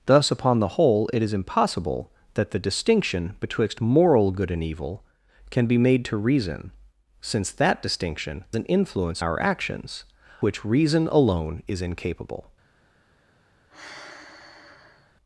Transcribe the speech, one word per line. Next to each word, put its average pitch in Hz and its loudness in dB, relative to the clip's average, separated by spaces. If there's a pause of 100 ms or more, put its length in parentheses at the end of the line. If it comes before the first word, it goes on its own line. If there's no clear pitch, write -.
Thus 143 6
upon 123 2
the 101 2
whole, 113 4
it 117 0
is 107 0
impossible, 90 -2 (220)
that - -2
the 101 -4
distinction 101 0
betwixt - -4
moral 120 4
good 92 -4
and 82 -2
evil, 80 -8 (460)
can 120 0
be 120 2
made 123 4
to 113 -4
reason; 104 -2 (480)
since - -4
that - 0
distinction 76 -6 (100)
an 113 -2
influence 101 0
our 82 -2
actions, - -6 (400)
which 104 -2
reason 156 2
alone 90 2
is 95 -4
incapable. 90 -8 (2750)